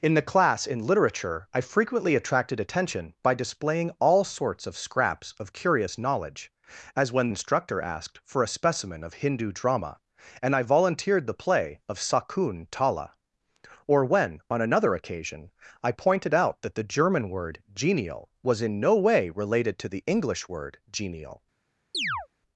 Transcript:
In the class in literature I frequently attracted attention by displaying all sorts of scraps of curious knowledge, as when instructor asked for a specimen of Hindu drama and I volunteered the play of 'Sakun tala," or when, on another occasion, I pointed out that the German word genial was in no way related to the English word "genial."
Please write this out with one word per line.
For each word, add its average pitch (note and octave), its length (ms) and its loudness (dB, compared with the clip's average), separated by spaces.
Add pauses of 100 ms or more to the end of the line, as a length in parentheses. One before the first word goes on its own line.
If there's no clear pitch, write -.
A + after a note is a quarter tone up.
In D#3+ 140 4
the D3+ 120 2
class E3 380 2
in A#2 220 -4
literature A2+ 640 0
I B2+ 80 0
frequently G#3 540 0
attracted B2 440 0
attention G#2 640 -4
by B2+ 140 4
displaying D#3 640 -2
all E3+ 240 6
sorts - 420 -4
of F#2 100 -8
scraps - 640 -2
of G#2 140 -12
curious B2 460 0
knowledge, A2 560 -4 (420)
as C3+ 160 2
when B2 180 2
instructor A2+ 540 -2
asked E2 440 -8
for C3 180 0
a G#2+ 60 0
specimen F#2+ 520 -2
of E2+ 120 -12
Hindu A#2 400 -2
drama G2+ 480 -2 (400)
and C3+ 160 2
I B2+ 60 0
volunteered E3 600 2
the G#2+ 140 -6
play F#2+ 480 0
of G#2 140 -8
'Sakun G#2+ 680 -2
tala," G2+ 440 -2 (720)
or C#3+ 160 6
when, B2+ 460 2
on A#2 120 0
another A#2+ 320 2
occasion, D#2+ 580 -8 (300)
I A#2+ 120 0
pointed F#3 400 2
out D#3+ 300 2
that - 120 -8
the A2+ 80 -2
German C#3 460 2
word F2 340 -8 (100)
genial A2 540 -2 (160)
was A#2 180 0
in G#2+ 200 -2
no F#3 160 4
way F#3 320 4
related G#2 500 0
to G#2+ 100 -6
the F#2 160 -8
English D3 440 -2
word D2 300 -10 (120)
"genial." E2+ 500 -8 (1160)